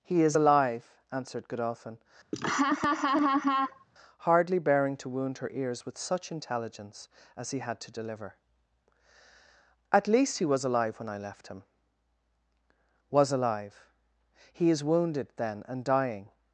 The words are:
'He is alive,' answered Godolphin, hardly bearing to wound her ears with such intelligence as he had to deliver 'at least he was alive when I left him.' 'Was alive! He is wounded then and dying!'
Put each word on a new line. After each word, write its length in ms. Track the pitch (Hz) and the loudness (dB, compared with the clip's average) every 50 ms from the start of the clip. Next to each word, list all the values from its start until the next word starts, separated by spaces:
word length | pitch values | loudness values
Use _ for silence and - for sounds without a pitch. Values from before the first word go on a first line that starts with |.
| _ | _
'He 200 | - 185 170 160 | 2 2 4 4
is 140 | 156 147 | 4 4
alive,' 600 | 160 151 147 147 143 135 123 117 120 - _ _ _ _ _ | 4 6 6 6 6 4 2 -2 -6 -10 _ _ _ _ _
answered 380 | 135 135 123 - - 120 - - | -8 -8 -8 -6 -10 -10 -8 -6
Godolphin, 500 | 127 117 117 117 117 - - 113 113 - _ _ _ - - _ - - - - - - 277 277 302 - - 294 285 - - 277 269 311 294 277 269 285 - 277 269 269 269 - - - _ _ _ - - - _ _ | -6 -4 -4 -4 -4 -6 -12 -16 -16 -16 _ _ _ -20 -12 _ -10 -6 -4 -4 0 0 0 0 0 0 0 -2 0 0 0 0 2 2 2 2 2 2 0 2 0 0 0 -2 -4 -16 _ _ _ -20 -20 -20 _ _
hardly 380 | - 175 165 170 175 170 185 | 2 4 4 4 4 2 0
bearing 380 | 180 151 151 143 143 139 139 139 | 0 2 4 4 4 2 0 -2
to 120 | 135 - 135 | -6 -8 -8
wound 280 | 127 131 135 131 131 | -6 -4 -4 -4 -6
her 120 | - 135 - | -6 -10 -8
ears 360 | - 135 135 123 120 117 - | -6 -4 -4 -4 -6 -8 -10
with 120 | 131 - | -14 -12
such 340 | - - - 180 180 - - | -12 -6 -4 -4 -4 -4 -8
intelligence 760 | 170 156 - - 123 117 117 110 - - 104 101 104 - - _ _ - - _ _ | -12 -12 -8 -6 -6 -6 -6 -8 -12 -14 -16 -16 -18 -20 -20 _ _ -20 -20 _ _
as 160 | - 123 - | -14 -10 -8
he 80 | 139 131 | -8 -6
had 200 | 117 120 117 _ | -6 -6 -8 _
to 120 | - - | -10 -14
deliver 440 | 117 117 110 110 110 104 107 95 - _ _ _ _ _ _ _ _ _ _ _ _ _ _ _ _ - - - _ _ _ _ _ _ _ _ _ _ _ _ - | -12 -10 -10 -10 -10 -12 -12 -16 -16 _ _ _ _ _ _ _ _ _ _ _ _ _ _ _ _ -20 -20 -20 _ _ _ _ _ _ _ _ _ _ _ _ 2
'at 120 | 202 202 | 4 4
least 320 | 208 214 247 277 269 - | 6 4 4 4 2 0
he 80 | - 185 | -2 0
was 180 | 147 135 131 131 | 2 2 2 2
alive 340 | 131 123 120 113 110 107 - | 0 0 2 0 0 -4 -8
when 80 | 113 | -10
I 100 | 110 104 | -10 -8
left 300 | 101 101 101 95 - - | -8 -10 -10 -12 -14 -18
him.' 160 | - 101 95 95 _ _ _ _ _ _ _ _ _ _ _ _ _ _ _ _ _ _ _ _ _ _ _ _ _ _ _ _ _ | -18 -18 -18 -18 _ _ _ _ _ _ _ _ _ _ _ _ _ _ _ _ _ _ _ _ _ _ _ _ _ _ _ _ _
'Was 200 | 135 143 143 131 | 4 4 4 4
alive! 560 | 139 127 127 120 107 104 104 101 - - - _ _ _ _ _ _ _ _ _ _ _ - _ | 2 0 0 0 -2 -4 -8 -12 -18 -20 -20 _ _ _ _ _ _ _ _ _ _ _ -20 _
He 200 | _ - 175 165 | _ 0 2 2
is 120 | 160 143 143 | 2 2 0
wounded 480 | 147 165 170 170 170 151 139 117 _ _ | 0 2 2 2 0 -2 -4 -6 _ _
then 260 | - 120 110 104 104 - | -6 -4 -4 -4 -8 -10
and 180 | - 131 131 123 | -10 -10 -8 0
dying!' 460 | 139 131 135 135 127 110 98 98 107 _ _ _ _ | 2 2 2 2 0 -4 -8 -12 -18 _ _ _ _